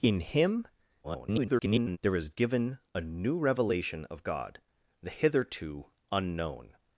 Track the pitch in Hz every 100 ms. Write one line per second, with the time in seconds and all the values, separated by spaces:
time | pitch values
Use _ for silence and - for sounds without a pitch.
0 | 120 95 - 147 175 226 - _ _ _
1 | 73 85 - 117 117 123 98 113 113 90
2 | 104 90 78 - 120 123 120 135 _ 90
3 | 82 85 104 170 143 123 110 90 - 80
4 | 76 82 - 76 52 - _ _ _ _
5 | 110 - 156 143 123 - 78 73 - _
6 | _ 98 92 82 82 62 55 _ _